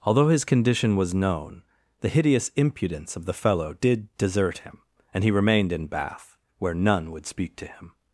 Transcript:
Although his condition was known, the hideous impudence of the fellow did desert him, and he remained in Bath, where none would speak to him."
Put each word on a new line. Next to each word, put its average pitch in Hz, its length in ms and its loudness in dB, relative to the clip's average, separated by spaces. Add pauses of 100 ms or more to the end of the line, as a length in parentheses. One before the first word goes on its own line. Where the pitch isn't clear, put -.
Although 135 260 4
his 160 160 2
condition 117 500 2
was 92 180 0
known, 87 500 -2 (360)
the 117 100 -2
hideous 147 460 2
impudence 90 600 -2
of 85 100 -10
the 90 80 -4
fellow 82 460 -2
did 117 360 0
desert 98 440 -2
him, - 200 -20 (340)
and 95 100 0
he 110 80 4
remained 101 400 2
in 80 160 -6
Bath, - 500 -10 (200)
where 90 160 -4
none 87 380 0
would 78 140 -14
speak - 320 -8
to - 80 -14
him." - 280 -20 (200)